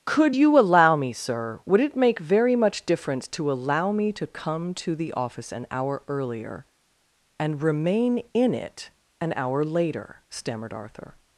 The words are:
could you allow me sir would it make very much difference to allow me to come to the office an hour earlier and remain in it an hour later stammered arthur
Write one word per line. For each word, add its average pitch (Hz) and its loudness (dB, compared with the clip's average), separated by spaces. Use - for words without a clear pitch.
could 302 4
you 294 6
allow 170 8
me 135 -2
sir 117 -6
would 196 4
it 294 -2
make 240 2
very 214 2
much 220 0
difference 143 -2
to 147 -4
allow 143 -2
me 208 -2
to 160 -8
come 165 -6
to 170 -4
the 156 -6
office 123 -6
an 117 -10
hour 135 -4
earlier 120 -6
and 151 -4
remain 180 0
in 226 2
it - -10
an 165 -4
hour 135 -2
later 156 -4
stammered 110 -8
arthur - -14